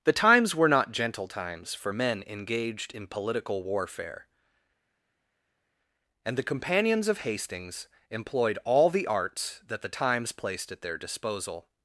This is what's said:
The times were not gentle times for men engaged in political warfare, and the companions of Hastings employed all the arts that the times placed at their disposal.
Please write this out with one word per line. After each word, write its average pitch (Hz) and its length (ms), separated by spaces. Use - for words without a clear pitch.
The 156 100
times 226 420
were 160 140
not 135 220
gentle 113 360
times 87 480
for 101 180
men 110 340
engaged 110 680
in 104 160
political 107 560
warfare, 92 640
and 117 100
the 131 60
companions 208 680
of 208 120
Hastings 90 680
employed 110 560
all 143 240
the 185 160
arts - 600
that 110 140
the - 80
times 120 440
placed - 380
at 92 120
their 82 160
disposal. 92 720